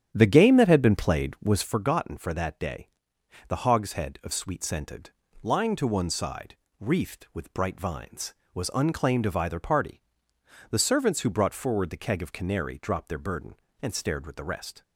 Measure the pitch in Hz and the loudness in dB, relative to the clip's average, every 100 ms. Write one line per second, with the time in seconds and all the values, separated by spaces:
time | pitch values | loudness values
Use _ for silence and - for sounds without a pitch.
0 | _ 101 110 143 226 262 208 156 120 98 | _ 4 8 10 10 8 8 6 6 4
1 | - 78 69 - - 101 - 110 104 165 | 2 0 0 -4 0 0 0 -4 -2 -2
2 | - - - 82 80 - 80 - - _ | -4 -10 -6 -4 -6 -4 -8 -8 -16 _
3 | _ _ _ - - 87 123 117 101 - | _ _ _ -20 -8 -2 2 2 0 -6
4 | 71 - - - - 87 - 80 71 - | -6 -8 -8 -8 -6 -8 -4 -6 -6 -14
5 | - _ _ - - 165 226 202 131 98 | -18 _ _ -12 -2 0 0 -2 0 0
6 | 87 - 73 - - - _ _ 104 175 | -2 -4 -6 -8 -16 -20 _ _ -2 -2
7 | - - - - 76 - 95 - 92 71 | -2 -10 -12 -12 -10 -4 -4 -4 -6 -6
8 | - - - _ _ 92 90 123 156 160 | -12 -12 -12 _ _ -8 -4 0 0 2
9 | 139 127 107 87 82 82 - 151 - - | 2 2 0 -2 -2 -6 -2 -2 -2 -12
10 | _ _ _ _ _ - - - - 285 | _ _ _ _ _ -20 -4 0 2 2
11 | 254 165 - 95 98 - 135 107 87 82 | 2 0 -2 0 0 0 -2 -2 -2 -6
12 | - 90 85 - 87 101 69 67 - 85 | -4 -4 -6 -6 -4 -4 -4 -8 -4 -6
13 | - 78 78 82 - - _ _ 131 - | -4 -8 -6 -6 -8 -20 _ _ -8 -6
14 | - 73 76 69 73 - - - _ | -4 -6 -8 -12 -10 -10 -12 -18 _